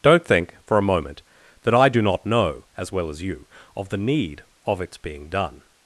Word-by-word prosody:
Don't 170 Hz, +4 st, +7 dB
think, 85 Hz, -, +2 dB
for 110 Hz, -, +3 dB
a -, -, +5 dB
moment, 85 Hz, -8 st, -1 dB, 0.4 s
that 115 Hz, -, +3 dB
I 135 Hz, +3 st, +8 dB
do 120 Hz, -3 st, +2 dB
not 100 Hz, -3 st, 0 dB
know, 115 Hz, 0 st, +1 dB
as -, -, -8 dB
well 90 Hz, -4 st, -3 dB
as 75 Hz, +2 st, -11 dB
you, 95 Hz, 0 st, -8 dB, 0.3 s
of 100 Hz, 0 st, -8 dB
the 105 Hz, -, -4 dB
need 105 Hz, -, -2 dB, 0.2 s
of -, -, -1 dB
its -, -, -9 dB
being 75 Hz, 0 st, -13 dB
done. 95 Hz, -4 st, -4 dB
100 Hz, 215 wpm, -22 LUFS, 85-115 Hz, 0.4 s, I